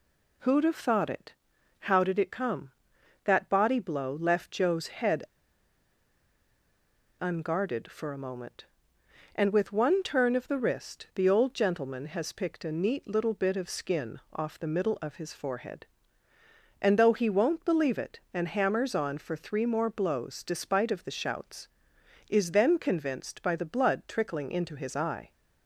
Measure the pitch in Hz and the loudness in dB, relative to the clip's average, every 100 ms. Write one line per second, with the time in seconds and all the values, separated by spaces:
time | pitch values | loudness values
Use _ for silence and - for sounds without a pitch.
0 | _ _ _ _ 254 285 320 311 - 220 | _ _ _ _ 0 2 2 -2 0 0
1 | 170 - - _ _ _ _ _ - 190 | 0 -6 -12 _ _ _ _ _ 2 2
2 | 185 190 196 - 254 151 135 _ _ _ | 4 0 -2 -2 -4 -4 -10 _ _ _
3 | _ _ - 190 - 196 220 254 175 143 | _ _ 2 2 4 2 4 2 -2 -4
4 | 131 147 170 170 - - 180 165 - - | -4 -2 2 0 -2 0 2 2 -4 -2
5 | 226 156 - _ _ _ _ _ _ _ | 0 0 -4 _ _ _ _ _ _ _
6 | _ _ _ _ _ _ _ _ _ _ | _ _ _ _ _ _ _ _ _ _
7 | _ _ 180 165 160 165 196 117 - - | _ _ -4 -4 -2 -2 -2 -4 -6 -10
8 | 151 139 135 123 120 - - _ _ _ | -8 -6 -8 -10 -12 -16 -20 _ _ _
9 | _ - - - 202 208 196 202 247 381 | _ -20 -12 0 4 4 2 2 4 4
10 | 370 269 247 247 - 277 220 - - - | 2 2 4 2 0 0 0 0 -6 -16
11 | - - 185 202 254 - 202 175 135 131 | -10 2 4 6 4 2 0 0 -6 -6
12 | 147 185 156 - 180 - 165 156 196 269 | -8 -6 -8 -6 -6 -4 -6 0 0 -2
13 | - 208 226 208 185 190 180 - - 170 | -2 0 0 0 0 0 -6 -10 -2 -2
14 | 113 - _ - 156 - 160 160 185 - | -2 -10 _ -6 -6 -6 -4 0 0 -2
15 | 151 - 156 - 139 123 - - - _ | -6 -8 -12 -8 -6 -6 -8 -14 -18 _
16 | _ _ _ _ _ - _ _ 202 202 | _ _ _ _ _ -20 _ _ 2 6
17 | 226 226 226 190 247 330 - 330 302 160 | 6 6 2 4 2 2 0 2 2 0
18 | - - _ 180 170 202 196 220 262 175 | -6 -12 _ -4 -2 0 0 0 0 -2
19 | 143 143 - 156 - 214 240 226 226 - | -2 -4 -6 -8 -4 -2 0 0 -2 -2
20 | 190 131 127 - - 175 - 196 220 190 | -2 -2 -4 -12 -6 -6 0 0 2 -2
21 | - - 143 - - - - _ _ _ | -6 -6 -4 -6 -8 -16 -18 _ _ _
22 | _ - _ 214 175 190 254 349 - 175 | _ -20 _ 0 4 4 4 2 0 -2
23 | 143 131 - - 180 165 165 247 247 151 | -2 -6 -10 -6 -4 -2 -4 0 0 0
24 | - - 220 156 139 175 175 143 131 139 | -4 -4 -2 -4 -4 -4 -4 -6 -6 -2
25 | 165 110 58 _ _ _ | -4 -4 -10 _ _ _